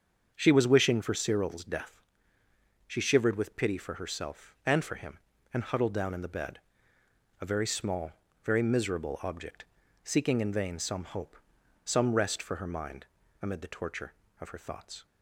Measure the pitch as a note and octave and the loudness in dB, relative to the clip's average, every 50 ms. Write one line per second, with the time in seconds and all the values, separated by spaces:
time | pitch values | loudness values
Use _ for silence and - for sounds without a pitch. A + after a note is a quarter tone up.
0 | _ _ _ _ _ _ _ - - E3 D3 C3+ B2 B2 C3+ C3 - - A#2+ A2+ | _ _ _ _ _ _ _ 4 6 8 8 8 8 8 8 8 8 6 2 2
1 | - - G2+ - - - G#2+ G#2 G2 E2 E2 E2+ - - E2 D#2 - - - _ | 0 -2 -2 -2 0 0 0 0 0 -2 -4 -8 -8 -6 -6 -6 -6 -8 -18 _
2 | _ _ _ _ _ _ _ _ _ _ _ _ _ _ _ _ _ _ - A#2+ | _ _ _ _ _ _ _ _ _ _ _ _ _ _ _ _ _ _ -6 -2
3 | - - - C3 A2+ A#2 G2+ G#2 G#2 - _ - B2+ G#2+ G2 F2+ - - E2 - | 2 6 6 6 6 6 2 2 -4 -4 _ -2 0 0 0 -2 -6 -10 -10 -8
4 | F#2 - - - F2 D2 D2 - - - _ _ _ C3 C#3 D#3+ D3 - - - | -8 -8 -6 -6 -6 -8 -8 -12 -20 -20 _ _ _ 2 2 2 0 -4 -10 -10
5 | - D#2 - - _ _ _ _ _ _ - B2 A#2 - - B2+ B2 A2+ G2+ G#2 | -10 -14 -14 -16 _ _ _ _ _ _ -4 -4 -2 -2 0 2 2 2 2 -2
6 | F#2+ F#2+ F#2 F2+ F2+ F2 F2 F2+ D2 - - - _ _ _ _ _ _ _ _ | -2 -2 -4 -6 -6 -6 -6 -6 -6 -6 -8 -16 _ _ _ _ _ _ _ _
7 | _ _ _ _ _ _ _ _ G2+ F#2 G2+ G#2 A2 A2 - - - G#2 F#2 F2+ | _ _ _ _ _ _ _ _ -4 -2 0 0 0 -2 -2 -4 -2 -2 -2 -4
8 | E2 E2 - _ _ _ _ _ _ - A2 A2+ A#2 A#2 A#2+ B2 G#2+ G2+ F2+ E2+ | -4 -8 -12 _ _ _ _ _ _ 2 2 2 4 4 2 2 2 0 -4 -4
9 | D#2 D2+ C#2+ - - F#2 E2+ E2 D#2+ - - _ - _ _ _ _ _ _ _ | -4 -6 -6 -4 -6 -6 -6 -6 -12 -14 -14 _ -20 _ _ _ _ _ _ _
10 | _ - - D3+ C#3 - C3 A#2 G#2+ G#2 G2 G#2 G2 F2+ F2 F#2+ - - G#2 F#2 | _ 0 0 2 2 2 0 2 0 0 0 -2 -2 -2 -4 -6 -4 -4 -4 -6
11 | E2+ - - G2+ D#2+ - - - _ _ _ _ _ _ _ _ _ - - B2+ | -6 -6 -8 -8 -8 -8 -14 -20 _ _ _ _ _ _ _ _ _ 0 2 2
12 | A#2+ B2 A2+ A2+ G#2 G2 - - - - G#2 - G2+ F2 E2+ D#2+ D#2 C#2 C2+ C2+ | 4 4 4 2 2 2 -2 -8 -6 -8 -6 -6 -6 -6 -6 -6 -8 -8 -12 -14
13 | - _ _ _ _ _ _ _ - G2+ G2 E2+ - - - - - E2 - - | -18 _ _ _ _ _ _ _ -4 -4 -4 -4 -8 -12 -8 -6 -6 -6 -6 -8
14 | - - _ _ _ _ _ _ E2+ - - - - - D#2+ - - - - - | -12 -12 _ _ _ _ _ _ -14 -12 -12 -12 -10 -10 -10 -10 -12 -16 -18 -18
15 | - _ _ _ | -18 _ _ _